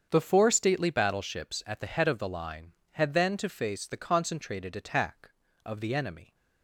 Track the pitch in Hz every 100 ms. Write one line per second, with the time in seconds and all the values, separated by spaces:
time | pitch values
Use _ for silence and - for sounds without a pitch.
0 | _ 160 - 185 220 - 196 180 175 120
1 | 101 98 - 90 78 - - 107 104 -
2 | 160 120 98 87 82 78 85 _ _ -
3 | 151 156 180 202 202 - 110 101 - 107
4 | - 170 170 160 - 98 90 101 - 143
5 | 110 _ - _ _ _ 113 107 110 139
6 | 120 82 82 _ _ _